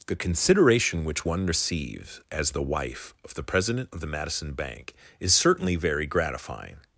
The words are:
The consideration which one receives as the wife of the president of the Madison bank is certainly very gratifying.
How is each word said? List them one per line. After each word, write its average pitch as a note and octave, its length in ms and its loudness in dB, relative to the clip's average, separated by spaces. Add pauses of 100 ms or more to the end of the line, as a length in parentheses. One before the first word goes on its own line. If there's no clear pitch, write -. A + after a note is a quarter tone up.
The F#2+ 80 -2
consideration A2+ 880 4
which D#2 220 -2
one F2 200 0
receives D2+ 760 -4 (100)
as D2+ 220 -2
the C#2+ 100 0
wife C#2 520 -4 (100)
of - 100 -16
the - 80 -6
president A2+ 500 0
of F2+ 60 -10
the D#2+ 80 -6
Madison D2+ 460 -6
bank C2 420 -10 (240)
is F#2 160 2
certainly F#2+ 400 4
very D#2 320 0
gratifying. C2 720 -4 (200)